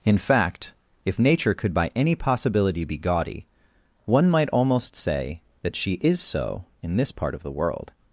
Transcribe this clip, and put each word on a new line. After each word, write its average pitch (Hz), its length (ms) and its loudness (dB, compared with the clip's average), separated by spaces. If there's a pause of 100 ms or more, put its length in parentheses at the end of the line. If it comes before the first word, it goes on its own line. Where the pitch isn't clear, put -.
In 208 140 4
fact, - 560 0 (320)
if 98 140 -2
nature 131 340 4
could 90 200 -2
by 85 220 0
any 156 200 2
possibility 101 720 0
be 76 120 -8
gaudy, 85 480 -2 (600)
one 139 240 4
might 160 200 2
almost 127 460 0
say 73 460 -4 (200)
that 87 140 -4
she - 260 -2
is 170 180 2
so 57 460 -4 (160)
in 85 160 -4
this 135 140 0
part 69 240 -6
of - 80 -14
the 71 80 -8
world. 71 400 -4 (220)